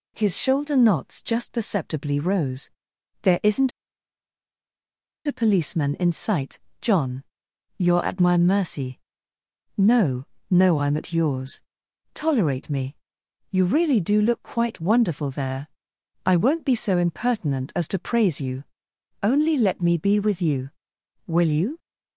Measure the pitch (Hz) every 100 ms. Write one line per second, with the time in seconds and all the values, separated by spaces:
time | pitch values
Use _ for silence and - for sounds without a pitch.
0 | _ - 208 - - 269 294 277 233 160
1 | - - - 233 - 240 - 196 - 147
2 | 143 143 165 196 135 131 - _ _ _
3 | _ _ - 175 208 208 262 _ _ _
4 | _ _ _ _ _ _ _ _ _ _
5 | _ _ 302 - 220 196 156 165 143 143
6 | 175 165 - 175 135 - - _ - 185
7 | 131 127 - _ _ _ _ _ 175 175
8 | - 180 175 175 175 202 180 - 127 127
9 | _ _ _ _ _ _ _ - 196 240
10 | 156 127 - - _ 175 185 151 143 147
11 | - 165 160 131 135 - _ _ _ _
12 | _ - 320 277 160 135 - 139 131 -
13 | _ _ _ _ _ 185 180 285 339 240
14 | 165 208 208 233 - - 233 - 165 240
15 | 202 147 143 135 131 131 147 _ _ _
16 | _ _ - 180 220 330 - 240 - 180
17 | 175 - 247 233 151 135 131 - 165 190
18 | - 233 208 - 131 131 - _ _ _
19 | _ _ 208 277 311 294 208 - 170 170
20 | 202 208 208 190 165 135 135 _ _ _
21 | _ _ - 165 170 151 208 330 _ _
22 | _